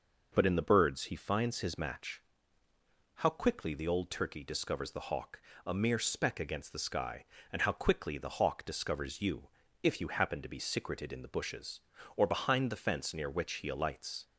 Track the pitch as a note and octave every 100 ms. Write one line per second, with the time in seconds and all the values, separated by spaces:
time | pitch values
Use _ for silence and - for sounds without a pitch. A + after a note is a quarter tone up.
0 | _ _ _ - F#2 E2+ E2 G2+ D#2+ C2+
1 | - D#2+ - G#2 A#2+ - F#2 D#2+ D2 B1
2 | - - _ _ _ _ _ _ _ _
3 | _ - - - B3 - E2 D2 D#2+ F2+
4 | F2+ - E2+ D2+ C#2+ D2 - D2 C#2+ -
5 | - C#2 - - - - - F#2+ A2+ A2+
6 | - - C3+ - D2+ D2+ - - - D#2
7 | A#1+ A#1+ - - - - - - - F#3+
8 | - C#2+ C#2 - F#2 - - - - D2+
9 | C#2 - G2+ C#2 - _ _ _ E3 -
10 | E2 - F#2+ D2+ C2 - - - - -
11 | C#2 C2 B1+ E2 - - - - _ -
12 | - - G2+ - - C3 C3 G#2+ - D2+
13 | - D#2+ C#2+ D#2 D#2+ - D2 C2+ D2+ C#2
14 | - - -